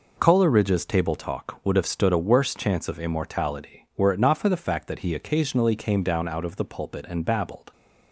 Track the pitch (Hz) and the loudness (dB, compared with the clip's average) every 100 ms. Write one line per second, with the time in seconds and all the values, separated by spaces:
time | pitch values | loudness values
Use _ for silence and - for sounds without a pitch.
0 | _ _ - 185 180 113 95 90 - 95 | _ _ 4 6 6 4 4 0 2 0
1 | 85 76 - 65 - - 95 95 - - | 0 -4 -6 -8 -10 -6 0 0 0 0
2 | 95 87 90 127 131 - - 87 - 78 | 2 2 4 2 2 -4 -2 -2 -4 -6
3 | 82 80 78 - 76 73 - - _ - | -4 -4 -4 -4 -4 -4 -12 -20 _ 0
4 | 98 95 127 156 202 185 - 80 - 80 | 2 4 2 2 0 -2 -2 -4 -6 -6
5 | 87 76 - 156 147 127 117 110 - 101 | -2 -4 -2 -2 0 2 2 0 0 0
6 | 90 82 85 80 85 - 92 - 76 76 | 2 0 -2 -4 -6 -6 -8 -6 -8 -10
7 | - 85 82 110 92 - - _ _ _ | -6 -4 -2 -2 -4 -10 -18 _ _ _
8 | _ | _